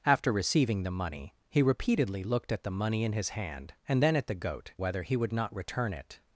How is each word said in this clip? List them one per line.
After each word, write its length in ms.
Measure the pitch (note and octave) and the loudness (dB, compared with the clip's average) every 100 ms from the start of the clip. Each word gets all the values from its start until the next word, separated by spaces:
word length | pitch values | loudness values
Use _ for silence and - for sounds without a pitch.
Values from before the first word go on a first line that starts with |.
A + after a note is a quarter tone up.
After 280 | - C#3 C#3 | 4 4 4
receiving 500 | G#2 - D#3+ A#2+ G2 | 2 2 2 4 2
the 80 | F#2 | -2
money, 460 | F2+ F2 D2 C2+ _ _ | -2 -4 -6 -12 _ _
he 140 | D3 | 2
repeatedly 600 | C3 C3 - G#3+ A2+ G2 | 4 2 0 2 2 -2
looked 280 | F#2+ A#2+ - | 0 -2 -2
at 120 | A2 | -4
the 80 | G2+ | -2
money 320 | F#2+ G#2+ A2 | -2 0 2
in 100 | A2+ | 0
his 160 | G#2+ G2 | 0 -2
hand 440 | A2 F2 C#2 C#2 - - | -4 -6 -8 -12 -16 0
and 140 | C3 | 4
then 140 | D3+ | 4
at 100 | D#3 | 2
the 100 | - | -2
goat, 380 | F#2+ F2+ C#2+ - - | -4 -4 -6 -10 -4
whether 240 | F#2 F#2 | -2 -2
he 140 | E2+ B2+ | -2 0
would 160 | A2+ | 0
not 200 | A2+ A2 | -2 -2
return 400 | G2+ - - A#2 | -6 -6 -4 -4
it. 280 | D#2 - - _ | -4 -10 -20 _